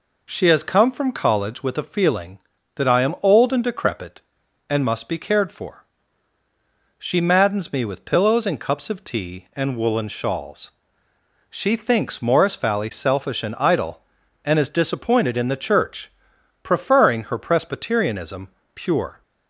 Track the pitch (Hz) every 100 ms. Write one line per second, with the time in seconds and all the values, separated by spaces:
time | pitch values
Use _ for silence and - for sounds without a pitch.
0 | _ _ _ - 175 156 - 190 247 -
1 | 269 247 131 107 101 117 135 139 135 -
2 | 180 107 87 98 _ _ _ - 131 123
3 | 135 - 196 214 247 254 240 233 - -
4 | 87 - _ _ _ _ _ 147 127 113
5 | - 160 - 208 190 - 90 - _ _
6 | _ _ _ _ _ _ _ _ _ _
7 | - 180 170 185 202 202 175 135 110 92
8 | - 170 208 233 220 143 - 143 - 190
9 | - 113 90 90 _ - 135 120 113 110
10 | 107 - 113 87 71 69 - _ _ _
11 | _ _ _ _ _ - 196 226 - 233
12 | 139 - 120 135 196 - 117 104 110 -
13 | 139 135 139 120 110 107 147 170 82 -
14 | _ _ _ _ - 156 139 170 160 151
15 | - 240 143 117 120 131 - 202 - -
16 | - _ _ _ _ _ - 175 - 269
17 | 190 117 104 113 - 170 - - - 233
18 | 165 101 85 95 95 _ _ - - 147
19 | 87 - _ _